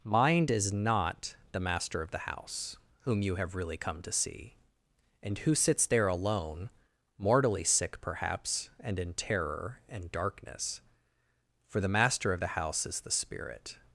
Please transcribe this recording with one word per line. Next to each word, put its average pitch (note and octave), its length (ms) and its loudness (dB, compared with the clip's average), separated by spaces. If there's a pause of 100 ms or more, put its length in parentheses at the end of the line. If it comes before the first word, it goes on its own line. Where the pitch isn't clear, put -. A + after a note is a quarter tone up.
Mind C#3+ 460 4
is G2+ 240 2
not G2+ 640 2 (160)
the F#2+ 80 -2
master F2 420 0
of D#2+ 100 -6
the - 80 -4
house, - 580 -8 (240)
whom G#2+ 200 2
you G2 140 0
have F2+ 200 -2
really E2+ 220 -4
come E2+ 240 -6
to - 100 -8
see, - 460 -4 (640)
and G2+ 180 -4
who D#3 160 4
sits - 300 4
there A2+ 240 4
alone, F2+ 600 -2 (480)
mortally G#2 480 4
sick, - 360 2
perhaps, - 800 -4
and G2 200 -4
in F2 140 -4
terror E2 760 -4
and F2 220 -12
darkness - 680 -6 (880)
for G#2+ 140 -2
the F#2+ 80 0
master G#2+ 440 2
of F2 80 -2
the F2 80 -2
house D#2+ 380 -2
is - 140 -8
the - 120 -8
spirit. - 640 -6 (180)